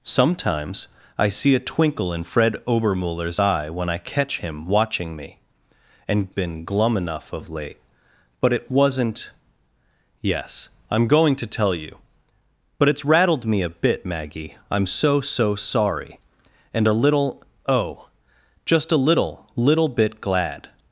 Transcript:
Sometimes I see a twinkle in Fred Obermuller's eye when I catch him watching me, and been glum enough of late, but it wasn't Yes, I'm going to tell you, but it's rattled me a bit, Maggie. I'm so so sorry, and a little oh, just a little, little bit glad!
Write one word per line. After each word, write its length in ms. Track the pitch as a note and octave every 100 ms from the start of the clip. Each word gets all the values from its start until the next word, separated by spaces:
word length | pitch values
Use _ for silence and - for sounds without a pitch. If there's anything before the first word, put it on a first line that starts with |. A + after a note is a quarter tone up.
Sometimes 840 | - - C3 F3+ - D2+ D2+ - - _ _ -
I 120 | G#2+
see 240 | - C#3+
a 60 | B2+
twinkle 520 | - - D#3 C#3+ F2+
in 120 | E2+
Fred 320 | E2 A#2+ A2+ G#2+
Obermuller's 760 | - A#2 A2 F#2 F2+ E2 E2+ E2+
eye 320 | G2+ E2+ D2+
when 200 | E2+ F2
I 80 | E2+
catch 420 | - - C#3 -
him 260 | E2 D2+
watching 500 | E2 G2+ A2 - E2+
me, 240 | D#2 C#2+ _ _ _ _ _ _ _ -
and 240 | G#2+ F#2+
been 360 | - F2 E2
glum 340 | E2 G2+ A2+ G#2+
enough 340 | F2 D#2 -
of 160 | E2 D#2
late, 300 | D#2+ D2+ - _ _ _ _ _ _
but 120 | B2
it 180 | A#2+ -
wasn't 600 | B2+ C#3 B2+ A#2 A2 - _ _ _ _ _ _ _ _ _
Yes, 480 | G2+ D#2+ - - - _ _
I'm 160 | A2 A#2
going 300 | D3+ D#3+ C3
to 100 | A2+
tell 280 | - G#2
you, 240 | E2+ D#2 - _ _ _ _ _ _ _ _
but 100 | C#3+
it's 180 | C#3+
rattled 420 | C#3+ D#3+ F#3 D3 A2
me 160 | G#2
a 80 | F2
bit, 340 | - B2+ G#2+
Maggie. 520 | F2 E2 D2+ D#2+ D#2 - _
I'm 140 | G2+
so 360 | G2 - D3 C#3+
so 340 | C3+ - G#2+
sorry, 680 | G2+ - A#2+ G#2 D#2 C#2 - _ _ _ _ _
and 160 | A2+ G#2+
a 60 |
little 500 | G#2+ C#3 D3 C#3+ - _ _ -
oh, 420 | C3 F2 D2 - _ _ _ _ _ -
just 260 | E3 -
a 40 | D#3
little, 520 | C3+ D#3+ F2 - _ -
little 320 | A#2+ D#3+ D#3
bit 320 | A#2 G#2+ -
glad! 480 | G2 F#2 E2+ C#2+ - _ _